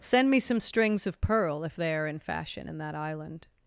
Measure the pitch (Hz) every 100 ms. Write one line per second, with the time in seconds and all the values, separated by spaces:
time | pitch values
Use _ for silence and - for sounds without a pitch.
0 | - 247 269 269 - 233 - 233 220 208
1 | 190 - - 220 170 147 160 - 165 156
2 | 151 156 - 156 156 - - 156 151 151
3 | 156 156 156 160 - _